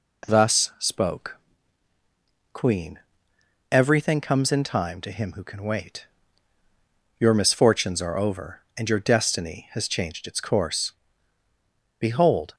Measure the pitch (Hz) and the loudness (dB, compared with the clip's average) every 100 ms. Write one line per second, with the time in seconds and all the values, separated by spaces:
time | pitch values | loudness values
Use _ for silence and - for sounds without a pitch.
0 | _ _ - 110 110 - - _ - - | _ _ 2 4 6 2 0 _ -6 -2
1 | 92 80 - - _ _ _ _ _ _ | -2 -2 -14 -18 _ _ _ _ _ _
2 | _ _ _ _ _ - 131 98 80 78 | _ _ _ _ _ -2 0 0 -4 -16
3 | _ _ _ _ _ _ _ 131 131 151 | _ _ _ _ _ _ _ 2 4 2
4 | 151 151 - 135 131 143 139 107 90 85 | 2 -2 0 0 2 0 0 -2 -4 -8
5 | 101 92 98 90 90 98 104 107 - - | -12 -6 -6 -8 -14 -8 -6 -6 -6 -20
6 | - _ _ _ _ _ _ _ _ _ | -20 _ _ _ _ _ _ _ _ _
7 | _ _ 113 110 95 - 120 107 98 87 | _ _ 4 4 2 4 4 4 -2 -4
8 | 87 85 104 95 - - _ - 110 107 | -4 -2 -2 -4 -12 -18 _ -8 -2 -2
9 | - 113 - - 85 85 - - - - | 2 2 2 -4 -8 -12 -10 -8 -6 -4
10 | 85 - - - - 110 80 - - _ | -6 -8 -10 -10 0 0 0 -4 -8 _
11 | _ _ _ _ _ _ _ _ _ _ | _ _ _ _ _ _ _ _ _ _
12 | 113 120 170 98 76 | -4 2 2 2 -4